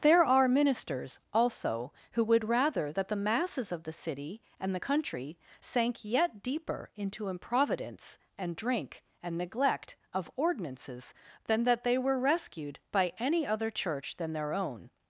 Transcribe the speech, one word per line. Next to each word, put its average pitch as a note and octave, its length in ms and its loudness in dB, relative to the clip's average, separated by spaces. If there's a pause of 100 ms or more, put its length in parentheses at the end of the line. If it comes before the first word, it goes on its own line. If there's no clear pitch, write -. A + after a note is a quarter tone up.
There D#4+ 240 8
are C4 220 6
ministers, B3 720 0 (120)
also, C#3 600 0 (200)
who A3+ 100 2
would A3 260 4
rather A#3 420 2
that F#3 200 -2
the G3+ 140 0
masses A3 500 0
of E3 100 -6
the D#3+ 80 -6
city D3+ 500 -6 (160)
and F#3+ 160 -2
the F3+ 60 -2
country F3 600 -2 (200)
sank A#3 460 -2
yet A#3+ 380 0
deeper B3 540 -4
into G3 340 -4
improvidence F3+ 880 -2 (180)
and E3+ 200 -4
drink A3 460 -4 (200)
and E3+ 160 -2
neglect F3+ 580 0 (160)
of F#3 240 -2
ordinances D#3+ 760 -4 (320)
than A3+ 180 2
that A#3+ 180 4
they B3 140 2
were C4 240 2
rescued E3+ 580 -2 (140)
by F#3 260 2
any C#4 280 0
other A3 240 0
church - 480 -4
than D#3+ 160 -2
their D3+ 180 -2
own. D#3 380 -4 (200)